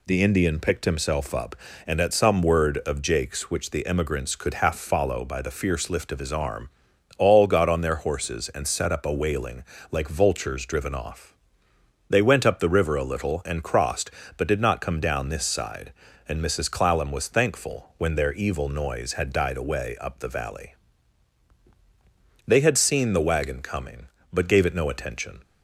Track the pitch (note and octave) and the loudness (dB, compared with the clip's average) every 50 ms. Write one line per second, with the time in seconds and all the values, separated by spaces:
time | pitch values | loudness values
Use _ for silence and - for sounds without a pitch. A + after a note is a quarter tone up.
0 | _ - F#2 F2+ G2 G#2 G#2 F#2 F2 E2 D#2 D2+ - - F#2 - - F#2+ E2 D2+ | _ 0 0 2 4 4 4 4 4 2 0 0 0 0 -2 0 0 -2 0 0
1 | - - D2+ C#2+ C#2 - - B1 A#1 - - - - - - - - - D#2+ D#2+ | 0 -2 -2 -2 -2 -4 -6 -6 -6 -8 -14 -18 -18 -20 -20 -14 -6 -4 -2 0
2 | F2 E2+ - - A#2 A2 G#2 F#2+ F2 E2 E2 D#2+ D#2 D2+ C#2+ - - D2+ C#2+ C#2+ | 0 0 0 4 4 4 4 4 4 6 6 6 4 4 0 -2 -4 -4 -4 -4
3 | C#2+ - D#2+ D2 B1+ - - - - - E2+ D#2 - - - - - - F2+ F2+ | 0 0 0 0 0 -2 -8 -10 -6 -4 -6 -6 -4 -6 -6 -6 -4 -2 0 0
4 | E2 D2 D#2 C2+ C2 - - - - - - - - E2+ - - - - F#2+ D#2 | 0 -2 -4 -4 -4 -6 -8 -6 -6 -6 -2 0 0 0 0 -2 -4 -2 0 0
5 | C#2+ C2 A#1+ A#1+ B1 C2 C2+ C2+ C2+ - - - - F#2+ F2 D#2+ - - F#2 D#2 | 0 -2 -4 -6 -6 -6 -8 -8 -8 -8 -8 -4 -2 -2 -2 -2 -2 -4 -4 -6
6 | - - D#2 C2+ C#2 C2 D2+ D#2 D2+ C2 G#1+ G#1+ A#1+ - _ _ _ _ _ _ | -4 -6 -8 -8 -6 -6 -4 -4 -4 -6 -6 -10 -12 -16 _ _ _ _ _ _
7 | _ _ - - F#2+ G2 G#2 G#2+ G#2 F#2+ F#2 E2 E2+ E2 E2 E2+ E2 D#2+ D#2+ D#2 | _ _ -2 4 8 10 10 10 8 8 4 4 4 4 2 0 0 -2 -2 -2
8 | - D#2 D2 C#2 - - B1 A#1 - - - C#2+ C#2 - - - F2 F2 E2+ D2+ | -2 -4 -4 -4 -6 -8 -8 -8 -10 -10 -10 -8 -4 -4 -2 -2 0 -2 -2 -2
9 | - D2+ D2 C#2+ D2+ D#2 C#2+ C2 B1+ A#1+ A#1+ B1+ - - - - - - - D#2+ | -2 -4 -2 -2 -2 -2 -2 -4 -4 -8 -10 -14 -16 -18 -20 -20 -12 -6 -4 -4
10 | D#2 - D#2+ D#2 G2+ G2+ F2 - - - C2+ C#2 - - D#2+ D2+ C2 C#2 C2+ C2 | -4 -4 2 4 4 4 4 2 -4 -6 -6 -6 -6 -4 -4 -4 -4 -4 -8 -6
11 | A1+ - - - - - _ _ _ _ _ _ _ _ _ _ _ _ _ _ | -8 -10 -14 -16 -20 -20 _ _ _ _ _ _ _ _ _ _ _ _ _ _
12 | _ _ - G2+ G#2 A#2+ C#3 C3 B2+ A#2 F#2+ - F#2+ E2 E2+ G2+ F2+ D#2 D2+ C#2 | _ _ 4 4 6 6 6 6 4 2 2 2 0 2 4 4 2 2 0 -2
13 | C2 C2 B1+ A#1+ - C#2 D#2 F2 - - E2+ D#2+ D#2 - - A2 D#2+ A#1+ - - | -2 -4 -6 -6 -4 -4 -4 -4 -6 -6 -6 -6 -4 2 2 2 2 2 -2 -6
14 | - - - - - - - - F2 D#2+ G#2 G2+ A#2 A2+ E2+ - - - E2+ D#2 | -10 -10 -12 -20 -20 -20 -6 -4 0 0 2 2 2 0 0 0 -2 -4 -2 -2
15 | D#2 E2 D2+ C#2 C2+ C#2 D#2+ - - - - - A#1 G#1+ G1+ - - - - _ | -2 -2 -2 -2 -2 -4 -4 -4 -4 -4 -4 -4 -6 -8 -10 -14 -16 -16 -20 _
16 | - - - _ _ - D2+ D#2 D#2+ D2+ - - C#2+ - - - F#2+ F2 E2+ D#2+ | -20 -20 -20 _ _ -6 -4 -2 -2 -2 -2 -2 -4 -6 0 2 2 4 4 2
17 | D2 C#2 C#2+ C#2 - - - A2+ A#2+ G#2+ E2+ - - - - A#1+ - - _ _ | 0 -2 -4 -6 -8 -2 0 0 0 0 -2 -8 -12 -10 -12 -12 -16 -18 _ _
18 | E2+ E2 D#2+ D2 D2 D2 C#2+ G#2 G2+ G#2 F2 D2 C#2+ C#2+ C#2 D2 D2 C#2 B1 A#1 | -2 0 2 2 0 0 0 -2 -2 -2 0 -2 -2 -2 -2 -4 -4 -4 -6 -6
19 | A#1+ B1 - - D2 C2 C2 D#2+ C#2+ C2+ C2 B1+ B1 C#2+ D#2 C2 A#1+ A#1+ A#1 - | -8 -8 -6 -4 -6 -2 -2 -2 -2 -2 -2 -4 -4 -4 -4 -4 -4 -6 -8 -8
20 | B1 C2 - _ B1 B1 - B1 A#1 G#1+ G1+ - - - _ _ _ _ _ _ | -10 -10 -10 _ -10 -8 -6 -6 -8 -8 -10 -14 -18 -20 _ _ _ _ _ _
21 | _ _ _ _ _ _ _ _ _ _ _ _ _ _ _ _ _ _ _ _ | _ _ _ _ _ _ _ _ _ _ _ _ _ _ _ _ _ _ _ _
22 | _ _ _ _ _ _ _ _ _ - A2 C#3 D3 D#3+ C3+ - - - D3+ C#3 | _ _ _ _ _ _ _ _ _ 4 4 6 6 6 4 4 0 2 2 0
23 | B2+ A2+ G2 E2 D#2 E2 E2 D2+ C#2+ C2+ B1+ B1+ - - - C#2+ B1+ G#1 A1 A#1+ | 0 2 2 2 2 2 2 0 0 -4 -8 -10 -10 -8 -8 -8 -8 -10 -16 -18
24 | - - _ _ _ _ - F2+ F2+ F2 G#2 G2 F2+ F2 E2+ F2+ D#2 C#2+ C2 - | -20 -20 _ _ _ _ -2 -2 2 4 6 6 6 4 0 0 -2 -2 -4 -6
25 | - - A#1+ - - - - - _ _ _ _ | -8 -10 -8 -8 -10 -12 -12 -18 _ _ _ _